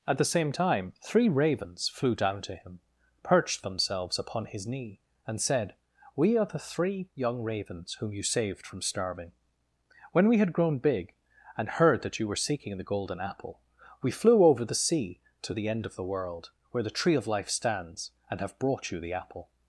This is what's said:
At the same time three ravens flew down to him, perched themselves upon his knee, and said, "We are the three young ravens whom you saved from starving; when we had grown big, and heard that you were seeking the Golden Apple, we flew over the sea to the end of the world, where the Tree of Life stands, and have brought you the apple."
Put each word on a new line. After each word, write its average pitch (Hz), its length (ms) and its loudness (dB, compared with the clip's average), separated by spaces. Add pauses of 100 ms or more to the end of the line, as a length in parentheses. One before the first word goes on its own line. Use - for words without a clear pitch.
At 139 100 2
the 147 80 4
same 156 260 0
time 127 420 0 (100)
three 233 260 4
ravens 131 580 2
flew 123 280 0
down 98 280 0
to 95 120 -8
him, 90 240 -16 (420)
perched - 400 2
themselves 92 560 -2
upon 110 280 -4
his 104 200 -10
knee, 117 340 -8 (280)
and 110 120 -4
said, 117 360 -2 (400)
"We 208 240 4
are 208 60 2
the - 120 -10
three 185 600 -4
young 123 260 -2
ravens 98 540 -6
whom 107 180 -6
you 101 100 -6
saved 104 420 -2
from 95 160 -12
starving; 90 520 -6 (800)
when 202 160 6
we 233 80 6
had 196 160 4
grown 160 240 2
big, 117 380 0 (420)
and 110 100 -4
heard 156 360 4
that 101 140 -6
you 110 100 0
were 98 100 -2
seeking 104 400 -4
the 92 140 -8
Golden 95 280 -4
Apple, 95 400 -10 (420)
we 127 100 0
flew 214 340 6
over 120 180 6
the 117 100 -4
sea 113 460 -2 (220)
to - 120 -6
the 107 140 -2
end 110 180 -2
of - 100 -10
the 92 120 -6
world, 90 440 -6 (200)
where 123 120 -2
the 104 60 -2
Tree 170 260 2
of 110 120 -2
Life 104 220 -2
stands, 98 640 -4 (180)
and 98 100 -6
have 196 180 -6
brought - 340 -2
you 85 100 -6
the 85 100 -6
apple." - 380 -8 (180)